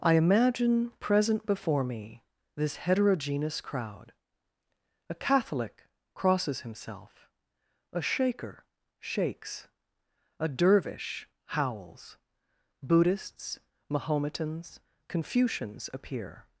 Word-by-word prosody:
I 165 - +6
imagine 235 +7 +4
present 210 +1 +3
before 165 -9 +1
me 115 -2 -8 0.3
this 150 0 -1
heterogeneous 160 -6 +2
crowd. 110 -7 -8 1.0
A - - -2
Catholic 170 - 0 0.3
crosses 185 -8 +2
himself, 115 -3 -12 0.6
a 175 - -1
Shaker 250 +10 -1 0.3
shakes, - - -4 0.7
a 160 - +1
dervish 180 +7 +2 0.2
howls; - - -4 0.6
Buddhists, 170 +7 +2 0.3
Mahometans, 155 +2 -2 0.3
Confucians 175 - -1
appear. - - -9
165 Hz, 80 wpm, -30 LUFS, 145-205 Hz, 1.0 s, I